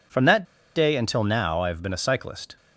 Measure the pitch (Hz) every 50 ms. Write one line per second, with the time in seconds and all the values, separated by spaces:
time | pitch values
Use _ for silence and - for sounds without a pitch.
0 | _ _ - 131 127 156 202 220 180 _ _ _ _ _ _ 165 156 151 151 127
1 | 117 - - 123 107 101 107 120 101 82 80 85 90 90 85 82 87 95 95 85
2 | - - 131 - - - - - - - - _ _ _ _